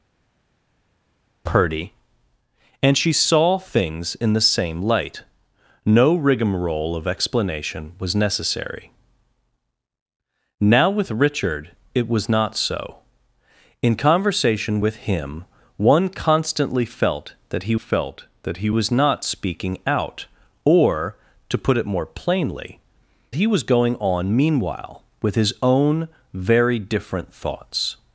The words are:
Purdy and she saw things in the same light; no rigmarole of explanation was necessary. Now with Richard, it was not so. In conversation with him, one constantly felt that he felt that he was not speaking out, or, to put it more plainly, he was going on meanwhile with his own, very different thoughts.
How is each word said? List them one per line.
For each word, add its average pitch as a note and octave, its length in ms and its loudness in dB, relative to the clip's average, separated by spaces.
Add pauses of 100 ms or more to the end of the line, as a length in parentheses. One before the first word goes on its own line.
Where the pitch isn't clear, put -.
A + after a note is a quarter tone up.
(1500)
Purdy F2 480 0 (880)
and C#3 160 4
she E3 140 0
saw F3 440 2
things E2+ 600 -4
in A2 180 0
the A2 60 2
same F2 420 0
light; G2+ 400 -2 (640)
no B2 320 6
rigmarole F2+ 800 0
of E2 100 -6
explanation E2+ 920 -4
was F#2 180 -4
necessary. - 760 -4 (1700)
Now B2 300 4
with G#3 200 -4
Richard, G#2+ 600 -2 (240)
it A#2 140 0
was A2+ 200 -2
not A2 260 0
so. - 420 -6 (840)
In A#2 140 2
conversation B2+ 880 0
with G#2+ 140 0
him, D#2+ 500 -4 (320)
one D3 320 2
constantly D3 760 -2
felt D#2+ 500 -4 (160)
that F#2+ 120 -4
he A2+ 120 -2
felt D#2+ 540 -4 (180)
that E2+ 120 -6
he G#2 120 -2
was A2 200 0
not C3+ 340 0
speaking F#2 600 -4
out, C3 400 -4 (400)
or, A2 500 4 (340)
to A#2 80 -2
put B2+ 200 0
it A2 80 0
more F2+ 220 -2
plainly, E3+ 720 -4 (560)
he G3 140 0
was C#3+ 260 2
going A#2+ 220 2
on F#2+ 400 0
meanwhile C3+ 680 0 (180)
with G#2 140 -2
his G#2+ 280 2
own, D3 440 2 (260)
very A#2 460 2
different G2 560 -4
thoughts. - 640 -6 (180)